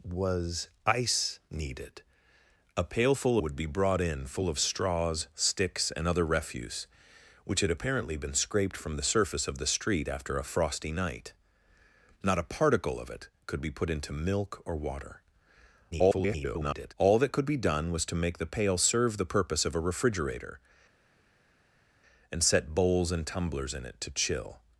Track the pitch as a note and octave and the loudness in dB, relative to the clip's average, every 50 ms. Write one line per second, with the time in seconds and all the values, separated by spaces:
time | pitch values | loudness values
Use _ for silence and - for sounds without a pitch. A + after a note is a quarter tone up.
0 | - F2+ F2 F2+ F#2+ F#2 F#2 F2+ F2 E2+ E2+ E2 - - _ _ _ G#2+ A2+ B2 | -8 -6 -2 -2 0 0 0 0 -2 -4 -4 -6 -8 -10 _ _ _ 0 0 2
1 | B2 G#2+ - - - - - - _ _ - D#2 D#2 C#2 B1+ - - - _ - | 0 0 0 0 0 -4 -6 -10 _ _ -8 -6 -6 -6 -6 -10 -12 -14 _ -20
2 | _ _ _ _ _ _ _ _ _ _ _ _ _ _ _ G2+ F2 - - A#2 | _ _ _ _ _ _ _ _ _ _ _ _ _ _ _ -4 -4 -2 0 2
3 | A#2 C3+ C#3 - - B2+ A#2+ G#2+ F2 D2+ C#2+ D2 D#2+ D#2 C#2+ F#2+ G2 F#2+ F#2+ F2+ | 4 4 4 4 4 4 4 4 2 0 -2 -4 -4 -4 0 2 2 2 4 2
4 | F2+ E2+ D2+ C2+ C2+ C#2+ - G2+ F#2+ F2+ D#2 - - - - - G2+ F#2+ F2 E2 | 2 0 -2 -4 -8 -6 -4 -2 -2 0 0 0 -2 -2 -2 -2 0 0 0 0
5 | E2+ E2+ E2 D#2+ - - _ - - - - - F#2+ F2+ - - - - - - | 0 0 -2 -4 -6 -8 _ -2 -2 -2 2 0 -2 -2 0 -4 -4 -4 -2 -2
6 | D#2+ F2 E2+ F2 E2+ D#2 D#2+ D#2 D2+ - - B1 A#1 - - - - _ _ - | 0 0 2 2 2 2 2 0 0 -4 -10 -10 -10 -8 -10 -10 -12 _ _ -20
7 | - - - - - - - - _ - G#2 - G#2 E2+ E2 - - C3 C3+ B2 | -20 -20 -20 -20 -20 -20 -20 -16 _ -2 0 0 2 2 0 0 0 -2 -2 -2
8 | - - D#2+ C#2 C#2+ C#2+ C#2+ - - - - G#2 G2 F#2 - - - E2 D2+ C#2+ | -2 -4 -6 -6 -6 -2 -2 -2 -2 2 2 0 0 0 -2 -6 -6 -6 -4 -2
9 | - - - A2+ G2+ - - D2 - - D2+ - D2+ - - - - A2+ G2+ D#2 | -2 2 2 2 2 2 0 -4 -4 -4 -4 -2 -2 -2 -2 0 0 0 0 0
10 | C2 - C#2 C2+ - - C#2 C#2 C#2+ - - F2+ E2 D2+ - - - D#2 D#2 F2 | 0 -2 -6 -6 -6 -4 -4 -4 -4 -2 0 0 2 2 0 -4 -6 -4 -4 -2
11 | F#2 E2 A#1+ - - - - _ _ _ _ _ _ _ _ _ _ _ _ _ | -4 -4 -6 -8 -14 -18 -20 _ _ _ _ _ _ _ _ _ _ _ _ _
12 | _ _ - _ - G2 F#2 E2+ E2 - - - D3+ D3+ B2+ G2 - D2 B1+ A#1+ | _ _ -20 _ 0 0 2 0 -2 -6 0 2 4 4 4 4 2 -2 -4 -4
13 | A#1 - A1+ - - - _ _ _ - - D2 C#2+ D#2 C#2 - - - D#2 D2+ | -8 -10 -12 -14 -16 -20 _ _ _ -8 -6 -4 -4 -6 -2 -2 -2 -2 -2 -4
14 | D2 - C#2+ D2+ D#2+ F#2+ G2 G2+ G2+ - - - - - E2 D2+ D2 C#2+ C#2+ C#2+ | -4 -6 -6 -4 -2 0 0 0 -2 -4 -8 -12 -8 -6 -6 -4 -4 -4 -6 -6
15 | - - - - _ _ _ _ _ _ _ - - - _ _ _ _ F2+ D2+ | -10 -14 -16 -18 _ _ _ _ _ _ _ -20 -20 -20 _ _ _ _ 4 6
16 | F#2 F#2+ - G2 F#2+ G2 - D#2 C#2 B1+ A#1 E2 D2 D2 - - - - - - | 8 8 8 6 2 0 0 0 -4 -4 -4 -2 -2 -2 -4 -4 -8 -14 0 4
17 | F2 G2 G#2 A#2 C#3 C3 - D3+ C#3 C3+ D3+ C3+ G2 F2+ D#2 D2+ D#2+ F2 E2+ D#2+ | 6 8 8 8 6 4 2 0 0 0 0 2 2 2 2 2 0 0 -2 -2
18 | - - F2 E2+ E2+ F2 F2 - E2 D#2 - A2+ G#2 G2 F#2 F2 - - - A#2 | -2 -2 -2 0 0 -2 -2 -4 -8 -6 -2 0 2 2 2 2 2 2 4 2
19 | B2 A#2+ G#2+ G2+ F#2 - - G#2 F2+ - - F2 - E2+ D2 E2+ D#2+ F2+ F2 - | 2 0 0 -2 -4 0 2 0 0 2 0 -2 0 0 0 0 0 0 -2 2
20 | - B2+ G2+ F2+ D2 C2+ B1 B1 - G1+ - - _ _ _ _ _ _ _ _ | 0 2 2 2 -2 -4 -4 -6 -10 -12 -14 -18 _ _ _ _ _ _ _ _
21 | _ _ _ _ _ _ _ _ _ _ _ _ _ _ _ _ _ _ _ _ | _ _ _ _ _ _ _ _ _ _ _ _ _ _ _ _ _ _ _ _
22 | _ - _ _ _ _ - D#2+ E2+ - - F2+ - D2+ D#2 F#2+ F#2 F2+ F2+ F2+ | _ -20 _ _ _ _ -2 2 2 4 4 2 2 2 0 2 4 4 4 4
23 | F2+ E2 F2+ E2 D#2 - - F2+ F2 E2+ C#2+ C#2 C2+ C2 C2+ B1+ A#1+ A#1 - _ | 2 2 0 -2 -4 -4 -4 -4 -2 -2 -2 -4 -6 -6 -6 -8 -10 -12 -10 _
24 | - - C#2 - - - E2+ B1+ G1+ G1+ G1+ - _ _ _ | -12 -8 -4 -4 -2 0 -2 -4 -4 -10 -16 -20 _ _ _